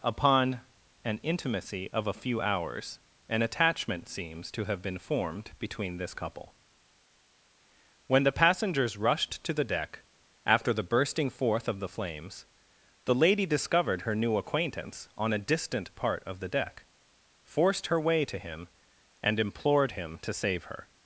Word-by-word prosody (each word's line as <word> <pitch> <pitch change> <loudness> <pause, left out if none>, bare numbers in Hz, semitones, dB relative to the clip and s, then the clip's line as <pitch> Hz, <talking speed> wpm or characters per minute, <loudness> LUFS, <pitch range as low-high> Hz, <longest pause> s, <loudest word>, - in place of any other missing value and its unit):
Upon 130 +1 +4 0.4
an 110 -2 -2
intimacy 125 - -3
of 110 -1 -1
a 100 - 0
few 120 +1 -3
hours 100 -6 -2 0.3
an 110 0 +2
attachment 115 - +1
seems 85 -2 -8
to 110 - -4
have 100 -4 -3
been 95 -1 -5
formed 90 +3 -4
between 95 -5 -5
this 90 -1 -6
couple. - - -10 1.5
When 135 +1 +6
the 140 - +5
passengers 165 - +4
rushed 110 +3 +1
to - - 0
the - - +1
deck, - - -4 0.4
after 120 - +5
the 110 -1 -2
bursting 130 - +2
forth 115 -2 0
of 105 -5 -3
the 95 - -4
flames, 90 -1 -8 0.6
the 125 - +4
lady 195 +9 +6
discovered 170 +2 +2
her 110 -3 -1
new 110 0 +1
acquaintance - - -3
on 110 +1 0
a 105 - +1
distant 155 +11 -2
part - - -1
of 95 +1 -9
the 95 - -5
deck, - - -2 0.6
forced 195 +5 +2
her 165 -1 +2
way 160 -1 +3
to 100 - -6
him, 85 -2 -10 0.6
and 110 +1 +3
implored 140 +6 +3
him 80 -4 -8
to - - -3
save 90 -6 -1
her. - - -12
110 Hz, 155 wpm, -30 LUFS, 95-140 Hz, 1.5 s, When